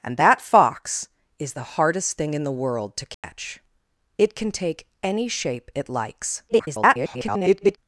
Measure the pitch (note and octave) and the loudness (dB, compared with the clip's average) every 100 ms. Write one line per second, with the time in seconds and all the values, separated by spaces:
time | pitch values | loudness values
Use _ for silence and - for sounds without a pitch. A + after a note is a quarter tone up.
0 | - B2 E3+ B3 - G#3+ B2+ - - - | -6 4 4 4 6 6 6 2 -8 -8
1 | - _ _ _ C#3+ - A#2+ - D#3 F3 | -8 _ _ _ -8 -8 -8 0 0 0
2 | - - D3+ D3 C#3+ B2+ C3 A#2+ G#2 - | -6 -4 -4 -2 -4 -4 -2 -4 -6 -10
3 | - - E2+ - - - _ _ _ _ | -14 -16 -18 -14 -16 -16 _ _ _ _
4 | _ - G#3+ - G#3+ - F3+ D#3+ _ _ | _ 0 0 0 -6 -4 -6 -6 _ _
5 | F#3+ G#3 A#3 - D3+ B2 - - C3+ B2+ | -4 -2 -4 -4 -4 -6 -8 -8 -4 -4
6 | A2 - - - _ A3 - F3+ G#3 A#3+ | -6 -8 -8 -8 _ 0 0 4 4 4
7 | C4 B3 A3 G3+ F#3 G3 G3 G3 | -2 -6 -4 0 2 4 2 0